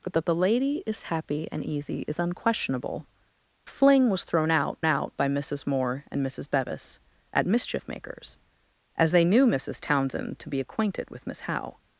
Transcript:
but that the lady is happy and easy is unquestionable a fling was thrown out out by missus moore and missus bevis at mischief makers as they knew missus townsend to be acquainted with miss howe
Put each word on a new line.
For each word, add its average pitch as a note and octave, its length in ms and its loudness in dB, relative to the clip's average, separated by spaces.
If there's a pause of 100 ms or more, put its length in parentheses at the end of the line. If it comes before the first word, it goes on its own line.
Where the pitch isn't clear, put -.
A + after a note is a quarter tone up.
but - 120 -6
that E3 120 0
the E3 100 2
lady B3 500 0
is - 180 -6
happy D#3+ 480 -2
and D#3+ 120 -4
easy D3 440 -4
is - 120 -4
unquestionable F3 840 -2 (580)
a - 40 -20
fling C4+ 440 6
was F#3 120 0
thrown D#3+ 280 2
out D3 340 2
out C#3+ 320 0
by C#3 100 2
missus C#3+ 400 -2
moore C3 420 0
and C#3+ 140 -2
missus C3+ 240 -6
bevis - 520 -4 (340)
at - 120 2
mischief - 400 -2
makers - 520 -12 (580)
as D#3 160 2
they E3+ 140 6
knew A3+ 200 6
missus D#3+ 320 0
townsend - 640 -2
to - 80 -12
be C3+ 140 -2
acquainted - 480 -4
with - 180 -10
miss - 140 -8
howe - 380 -6 (200)